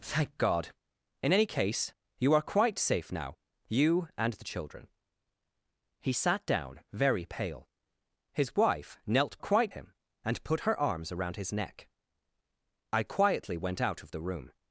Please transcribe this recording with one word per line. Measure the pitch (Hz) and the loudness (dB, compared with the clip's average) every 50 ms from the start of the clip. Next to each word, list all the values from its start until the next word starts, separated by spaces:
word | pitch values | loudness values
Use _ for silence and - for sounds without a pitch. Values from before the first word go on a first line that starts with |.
"Thank | - - - 156 147 - _ | -8 -4 -2 -2 -2 -2 _
God! | - 120 101 87 82 82 - - _ _ _ _ _ _ _ _ _ | 0 2 2 2 0 -2 -4 -12 _ _ _ _ _ _ _ _ _
In | - 139 | 2 4
any | 175 202 220 | 4 4 2
case, | 214 - 143 101 101 113 - - - _ _ _ _ _ | 2 0 0 0 0 0 -2 -4 -6 _ _ _ _ _
you | _ 123 135 151 | _ 4 6 6
are | 151 | 4
quite | - - - 196 226 240 196 | 4 2 2 2 2 2 0
safe | - - - 107 90 82 - | -2 0 0 0 0 0 -4
now | 92 85 71 67 - _ _ _ _ _ _ | -6 -4 -4 -6 -10 _ _ _ _ _ _
you | - 110 127 147 160 170 180 170 - _ | -2 2 2 4 4 4 2 0 -4 _
and | - 113 120 113 | -2 -2 -2 -2
the | - - | -4 -12
children!" | - - 92 78 76 - - - _ _ _ _ _ _ _ _ _ _ _ _ _ _ _ _ _ _ _ _ _ _ _ | -8 -8 -8 -8 -8 -12 -16 -16 _ _ _ _ _ _ _ _ _ _ _ _ _ _ _ _ _ _ _ _ _ _ _
He | - 135 | -4 -2
sat | 127 - - 180 185 202 _ | -2 0 0 0 -2 -2 _
down, | - 135 87 71 65 65 - _ _ | 0 0 0 0 -6 -12 -14 _ _
very | - 104 135 139 120 92 85 | -4 0 2 2 2 0 -2
pale. | - - - 110 87 76 64 - _ _ _ _ _ _ _ _ _ _ _ _ _ _ | -6 -4 -4 -4 -4 -4 -8 -14 _ _ _ _ _ _ _ _ _ _ _ _ _ _
His | - 139 - - | -2 -2 0 2
wife | 196 226 185 92 78 78 - - - _ | 2 4 4 2 -2 -6 -14 -20 -12 _
knelt | - 113 131 143 127 - | 2 2 2 2 0 -4
quite | _ - - 202 220 240 196 | _ -2 2 2 2 2 2
him, | - - - - _ _ _ _ _ _ _ | -4 -12 -14 -14 _ _ _ _ _ _ _
and | 113 117 - | -4 -4 -4
put | - - 156 156 | -2 -2 -2 0
her | - 196 185 - | 2 0 2 2
arms | 147 127 87 82 82 - | 2 0 0 -2 -4 -6
around | 90 87 92 87 87 | -4 -2 -2 -2 -2
his | 104 95 - | -6 -6 -4
neck | 107 107 98 - - - - _ _ _ _ _ _ _ _ _ _ _ _ _ _ _ _ _ _ _ _ _ - | -4 -4 -4 -6 -8 -20 -20 _ _ _ _ _ _ _ _ _ _ _ _ _ _ _ _ _ _ _ _ _ -2
I | 110 107 | -2 -2
quietly | - - - 196 202 180 110 - - 90 | -2 2 2 4 4 2 0 -2 -4 -4
went | 82 85 92 92 92 | -2 -2 -2 -2 0
out | 123 107 87 - | -2 -2 -2 -4
of | - - | -10 -10
the | - 82 | -8 -6
room. | 80 90 92 78 65 65 _ _ _ _ | -4 -4 -4 -6 -8 -12 _ _ _ _